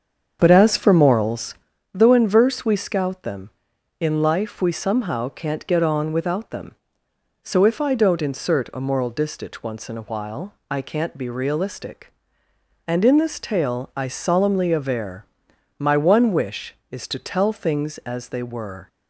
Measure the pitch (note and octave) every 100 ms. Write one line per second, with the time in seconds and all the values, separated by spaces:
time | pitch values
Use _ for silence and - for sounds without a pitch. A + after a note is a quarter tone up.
0 | _ _ _ _ F3 F3+ A3 - - F3
1 | C#3+ A#2 G#2+ A#2 - - _ _ _ F#3
2 | A3+ B3 A3 G#3+ B3+ - A3+ G3+ - G3
3 | F#3 F#3 A#2 G2+ F#2+ _ _ _ _ _
4 | D#3+ D#3 D#3 E3+ G#3 - F3+ E3 F#3+ A#3+
5 | G3 A#2+ B2+ - D#3 D3+ - F3 E3 D3+
6 | D#3 D#3+ E3+ F#3 - A2 E2+ _ _ _
7 | _ _ _ _ - F#3 G3+ A3+ D4 B3+
8 | G#3 E3+ D3 C3 - D3+ B2 - C3+ C3+
9 | B2 A2 D3+ - G2 - A2+ A2 - A2+
10 | A2 A2 G#2 A2+ G3+ _ _ C#3 C3 D3+
11 | E3 - B2 A#2+ C3+ D3+ G3 - - -
12 | - _ _ _ _ _ _ _ - E3+
13 | A3 D4 D#4+ - - G3+ C3+ B2 B2+ -
14 | C3 - - F3+ G3+ G3 F3+ D#3+ C3+ A#2+
15 | G2+ F#2 - _ _ _ _ _ C#3+ D3
16 | D#3 G#3+ A#3+ F3 G#2 - - _ _ B2+
17 | - C3 - F#3 G#3 G#3 E3 D3 D3+ -
18 | - B2 - B2 A#2+ A#2 G#2+ F#2+ F2+ _